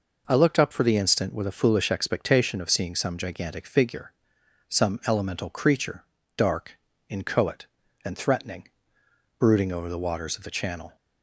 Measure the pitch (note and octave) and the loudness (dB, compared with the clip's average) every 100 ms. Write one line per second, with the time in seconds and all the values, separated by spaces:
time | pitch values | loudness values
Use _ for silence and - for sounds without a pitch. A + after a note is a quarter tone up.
0 | _ _ - C3+ D#3+ - D3 - A#2 G#2+ | _ _ 0 4 6 4 2 2 2 2
1 | G2 - F#2+ A2 G2 - B2 G#2+ - F#2 | 2 0 -2 -4 -6 2 2 4 0 -2
2 | - F2+ - C3 A#2+ G2 F2 - F2+ F2 | -2 -4 2 2 2 -4 0 0 0 0
3 | F#2 F2 F2+ - E2 D2+ - - B2 - | 0 -2 -8 -6 -8 -10 -2 0 0 -4
4 | - _ _ _ _ _ _ - G#2+ G2 | -14 _ _ _ _ _ _ 2 2 0
5 | - G#2+ F#2+ F2+ F2+ - D3+ C#3 - - | 0 0 -2 -6 -10 0 2 2 -2 -10
6 | _ _ _ - G2+ E2 - _ _ _ | _ _ _ 0 0 0 -6 _ _ _
7 | _ G2 F#2 - F#2 - - _ _ _ | _ -8 -2 0 0 -4 -20 _ _ _
8 | G2 F2+ - C3 A2+ F2 - _ _ _ | -10 -4 0 -2 -2 -14 -16 _ _ _
9 | _ _ _ _ A#2 G#2+ F#2+ F2 E2+ F2 | _ _ _ _ 4 4 2 -4 -6 -4
10 | F2 E2 E2 - - - F#2+ E2+ D#2+ _ | -4 -4 -6 -8 -8 -6 -6 -8 -14 _
11 | _ _ | _ _